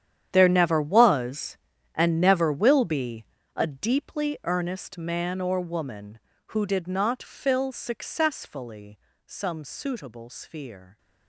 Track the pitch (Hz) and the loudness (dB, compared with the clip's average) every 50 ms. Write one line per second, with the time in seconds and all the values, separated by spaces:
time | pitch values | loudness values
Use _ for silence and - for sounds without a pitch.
0 | _ _ _ _ _ _ - 185 185 180 180 180 175 160 165 156 147 147 180 226 | _ _ _ _ _ _ 6 6 6 8 6 4 4 4 2 0 0 4 6 8
1 | 240 208 156 131 120 123 139 147 - - - _ _ _ _ _ _ _ _ 156 | 8 8 6 2 0 -4 -6 -8 -12 -14 -14 _ _ _ _ _ _ _ _ 2
2 | 170 170 165 165 175 190 196 165 170 156 143 139 196 247 302 285 233 156 165 139 | 2 2 4 4 6 6 6 6 4 0 2 4 4 4 6 4 4 0 -2 -2
3 | 127 120 117 110 - _ _ _ _ _ _ - - 156 139 131 - 220 254 285 | -2 -4 -6 -10 -12 _ _ _ _ _ _ -4 -4 -4 -4 -6 -2 -2 -2 -2
4 | _ - _ 302 302 294 294 - - 170 180 180 170 175 185 185 - - - 180 | _ -6 _ -4 -4 -4 -4 -4 -4 -2 -2 -2 -2 -4 -6 -8 -10 -14 -12 -8
5 | 165 170 170 175 175 175 185 185 185 180 185 185 180 165 170 170 147 135 110 101 | -6 -4 -2 -2 -2 -4 -4 -4 -2 -2 -2 -2 -4 -4 -4 -4 -4 -6 -8 -10
6 | 104 104 110 113 _ _ _ _ _ _ - 220 208 180 196 190 165 175 185 190 | -12 -14 -16 -18 _ _ _ _ _ _ -2 -2 -2 0 -2 -4 -2 -4 -2 0
7 | 202 226 254 _ - - - - - 277 254 262 269 269 254 - - - 233 _ | 0 0 -2 _ -10 -20 -20 -4 0 0 0 2 0 -4 -6 -8 -8 -8 -8 _
8 | - - - - 311 311 - - - - - 139 123 120 110 107 104 104 110 _ | -8 -12 -2 0 0 0 0 -6 -18 -12 -10 -10 -10 -8 -10 -12 -14 -16 -18 _
9 | _ _ _ _ _ _ - - - 185 160 160 147 - - - - 277 262 - | _ _ _ _ _ _ -10 -6 -4 -4 -4 -6 -10 -12 -14 -8 -6 -6 -6 -6
10 | 151 120 110 117 117 120 - - - _ - 156 143 123 101 92 92 92 107 _ | -8 -12 -12 -12 -14 -14 -14 -18 -16 _ -12 -10 -10 -10 -12 -14 -16 -20 -20 _
11 | _ _ _ _ _ | _ _ _ _ _